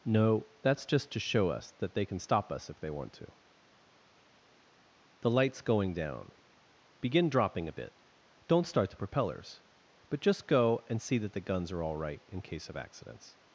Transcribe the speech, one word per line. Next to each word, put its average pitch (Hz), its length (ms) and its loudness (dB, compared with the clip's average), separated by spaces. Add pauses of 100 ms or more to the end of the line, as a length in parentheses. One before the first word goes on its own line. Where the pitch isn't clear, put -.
No, 110 440 4 (160)
that's 135 220 2
just - 280 0
to - 80 -6
show 104 300 2
us 58 240 -4
that - 220 -6
they 104 100 0
can 95 140 -6
stop 104 320 0
us - 180 -8
if 78 100 -16
they 78 120 -6
want 71 220 -8
to. - 200 -18 (1900)
The 117 100 2
light's 131 300 0
going 101 320 2
down. 71 380 -6 (680)
Begin 156 280 2
dropping 101 380 0
a 78 60 -6
bit. - 280 -12 (480)
Don't 170 200 4
start 101 220 2
the - 60 -16
propellers, - 680 -4 (480)
but 143 120 -4
just - 260 0
go 117 400 4
and 113 120 -2
see - 180 0
that 104 140 -2
the 101 80 -6
guns 90 320 -4
are 87 100 -4
all 80 140 -2
right 76 320 -6
in 92 140 -10
case - 260 -10
of 78 80 -14
accidents." - 600 -16 (160)